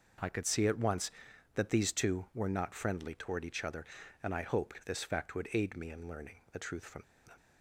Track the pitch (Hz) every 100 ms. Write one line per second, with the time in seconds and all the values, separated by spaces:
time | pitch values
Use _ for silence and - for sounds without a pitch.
0 | _ - 92 - 92 - 107 110 113 95
1 | - - - - _ - 104 113 101 -
2 | 107 92 92 120 98 95 87 - 110 90
3 | 78 82 - 90 82 - 85 80 - -
4 | - - 101 87 85 110 76 - - 92
5 | - 87 - 90 90 113 98 90 82 80
6 | 85 78 71 - _ - - 85 - -
7 | - _ - - _ -